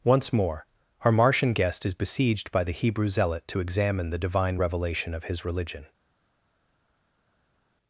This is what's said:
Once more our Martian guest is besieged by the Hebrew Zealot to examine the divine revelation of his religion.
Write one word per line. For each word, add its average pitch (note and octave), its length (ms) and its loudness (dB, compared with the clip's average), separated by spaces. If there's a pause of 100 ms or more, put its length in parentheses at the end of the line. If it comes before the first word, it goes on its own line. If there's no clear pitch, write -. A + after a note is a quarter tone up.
Once B2+ 300 2
more F2+ 320 -2 (380)
our A#2 100 6
Martian A#2+ 400 4
guest F2+ 320 0
is F#2 80 0
besieged A2+ 580 0
by A2 100 2
the F2+ 120 -2
Hebrew G#2+ 340 0
Zealot F#2 400 0
to G2 140 -2
examine F#2 480 0
the E2+ 80 -4
divine F#2 400 0
revelation F2 580 -2
of E2 120 -8
his F2 200 -6
religion. E2+ 420 -6 (2000)